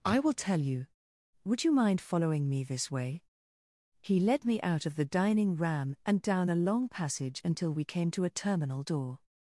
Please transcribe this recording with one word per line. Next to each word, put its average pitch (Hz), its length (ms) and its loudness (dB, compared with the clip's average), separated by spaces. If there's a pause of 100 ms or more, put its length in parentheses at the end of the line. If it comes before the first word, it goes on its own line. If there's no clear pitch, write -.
"I 214 160 4
will 294 140 2
tell 196 260 0
you. 135 280 -2 (560)
Would 226 200 -2
you 330 80 4
mind 214 300 4
following 156 480 0
me 135 140 -2
this 127 260 -6
way?" 131 340 -6 (760)
He 190 180 2
led 233 260 2
me 233 160 2
out 165 260 0
of 147 80 -4
the 151 100 0
dining 196 500 2
ram 151 400 -2 (100)
and 208 180 2
down 185 260 2
a 170 60 2
long 208 340 0
passage 139 540 -6
until 165 280 -2
we 151 140 -2
came 170 260 -2
to 185 120 -2
a 180 80 0
terminal 151 500 -2
door. 135 380 -4 (240)